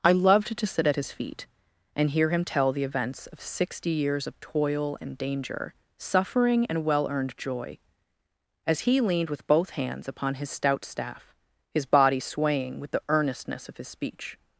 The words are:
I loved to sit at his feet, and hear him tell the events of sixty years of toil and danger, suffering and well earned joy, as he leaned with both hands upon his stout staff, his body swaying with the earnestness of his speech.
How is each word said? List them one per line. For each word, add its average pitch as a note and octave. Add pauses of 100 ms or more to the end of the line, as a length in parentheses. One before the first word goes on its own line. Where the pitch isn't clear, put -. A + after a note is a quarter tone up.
I F3+
loved F#3+
to -
sit -
at D3
his C#3
feet, - (480)
and D3+
hear D#3
him E3+
tell C3+
the C#3
events C3+
of -
sixty -
years C#3+
of -
toil D3
and C3+
danger, C3+ (240)
suffering A#3+
and E3
well D3
earned C3+
joy, B2 (880)
as D#3+
he C4
leaned E3+
with -
both E3
hands C3
upon C3+
his C#3
stout C#3
staff, - (400)
his D3
body C3+
swaying C3+
with C#3+
the -
earnestness C#3+
of -
his B2+
speech. - (220)